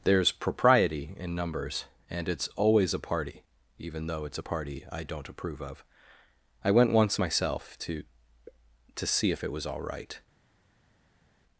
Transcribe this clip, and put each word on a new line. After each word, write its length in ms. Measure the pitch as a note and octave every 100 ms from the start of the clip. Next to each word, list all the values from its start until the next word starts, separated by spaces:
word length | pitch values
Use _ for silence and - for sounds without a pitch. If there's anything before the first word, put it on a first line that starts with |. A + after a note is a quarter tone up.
There's 280 | - G2 F2+
propriety 840 | - - - B2 B2+ F2+ D#2 D#2+ -
in 180 | F2
numbers, 500 | F2 F2 D2 C#2 - - _ _
and 180 | F2 F2
it's 200 | F2 -
always 380 | - G#2+ A2 F#2
a 60 | F2+
party, 440 | - E2+ D2 - _ _ _ _
even 300 | E2+ D#2 D#2+
though 180 | D#2+
it's 140 | D2+ -
a 100 | -
party 380 | E2 D2 C#2+ -
I 140 | -
don't 240 | D#2 D2+ D2
approve 340 | - F2 D2
of. 220 | C#2+ C#2 - _ - - _ _ _ _
I 80 | G2+
went 220 | G#2+ B2
once 260 | A2+ G#2+ -
myself, 640 | F2 - E2 C#2 - -
to 240 | - D#2 - _ _ _ - _ _ _ _ -
to 100 | -
see 240 | - G2+
if 140 | E2
it 80 | F2
was 140 | D2+ D2
all 140 | C#2+
right. 400 | D2 C#2+ - - _ _ _ _ _ _ _ _ _ _ _ _ _